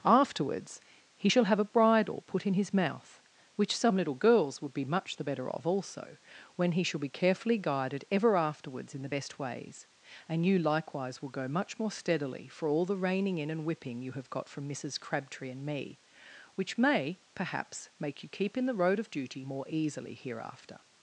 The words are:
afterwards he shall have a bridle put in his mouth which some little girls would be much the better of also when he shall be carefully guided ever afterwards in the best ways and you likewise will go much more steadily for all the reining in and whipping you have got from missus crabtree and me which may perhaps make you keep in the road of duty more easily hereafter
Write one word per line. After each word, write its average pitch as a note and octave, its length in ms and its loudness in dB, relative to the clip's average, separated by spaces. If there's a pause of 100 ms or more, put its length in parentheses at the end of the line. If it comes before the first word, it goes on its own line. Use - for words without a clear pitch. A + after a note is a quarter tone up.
afterwards - 760 4 (340)
he - 140 2
shall A#3 180 6
have F#3+ 140 4
a G#3 60 2
bridle A3 600 4
put G3 200 -2
in G3 60 2
his F#3+ 200 2
mouth D3 480 -2 (360)
which - 180 2
some A#3 220 2
little E3 180 0
girls F#3 460 4
would C#3+ 120 -8
be D3 120 -2
much E3 320 -4
the - 80 -6
better B2+ 240 -4
of - 180 -4
also - 500 -4 (380)
when F3 180 2
he F3+ 100 2
shall E3 180 -2
be C#3+ 80 -4
carefully F#3+ 480 2
guided C#3 540 -2
ever G3 260 4
afterwards D3 580 -4
in C3+ 80 -6
the C#3 60 -8
best C#3 320 -6
ways B2 480 -8 (420)
and E3 160 0
you F#3+ 140 6
likewise D3+ 640 -2
will C3+ 80 -8
go C3 180 -6
much E3+ 300 -4
more A3 120 -2
steadily C#3+ 560 -2
for D#3 220 -4
all D#3 160 4
the G3 140 -2
reining F#3 400 0
in D3 100 -2
and D#3+ 160 -4
whipping C3+ 380 -6
you C3 100 -8
have C3 160 -10
got - 220 -8
from C#3+ 180 -8
missus C#3+ 300 -8
crabtree C3+ 500 -6
and C3 160 -10
me D3 340 -6 (580)
which - 200 -4
may G#3+ 440 2 (120)
perhaps - 560 -6 (100)
make D3 240 -6
you D#3 60 -14
keep - 260 -4
in B3+ 120 -2
the C4 80 -2
road F#3 240 4
of A3 100 -6
duty C3+ 380 -6
more C3+ 240 -6
easily D#3 480 -4
hereafter - 640 -12 (240)